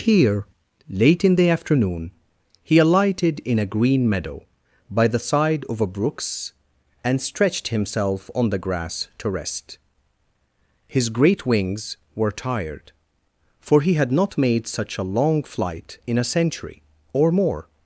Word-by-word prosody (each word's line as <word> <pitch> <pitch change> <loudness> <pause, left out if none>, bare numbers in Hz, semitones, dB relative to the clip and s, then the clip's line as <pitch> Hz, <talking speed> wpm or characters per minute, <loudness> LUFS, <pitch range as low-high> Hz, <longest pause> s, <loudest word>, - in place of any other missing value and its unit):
Here, 125 - +4 0.4
late 145 - +4
in 190 -2 +6
the 180 -1 +5
afternoon, 105 - 0 0.5
he 160 +1 +5
alighted 175 0 +3
in 115 -1 0
a 105 - -1
green 120 +4 +2
meadow 90 -6 -4 0.4
by 115 +3 +3
the 120 +1 -1
side 150 +3 0
of 115 - -5
a 110 - +2
brooks, 100 +1 -4 0.5
and 130 +2 0
stretched 175 +8 0
himself 100 -3 -2
on 125 -3 +1
the 100 - -1
grass 90 -2 -5
to - - -3
rest. - - -6 1.1
His 125 -4 0
great 145 - +3
wings 105 -2 -1 0.2
were 110 -1 0
tired, 100 - -7 0.7
for 150 0 +4
he 185 +5 +2
had 145 -6 +1
not 185 +4 +1
made 115 -4 +1
such 110 -2 -5
a 100 - -3
long 140 +11 +1
flight 85 -8 -7
in 120 0 -1
a 120 - +2
century, 155 - -2 0.3
or 150 +5 +4
more. 165 - 0
120 Hz, 150 wpm, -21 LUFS, 105-155 Hz, 1.1 s, in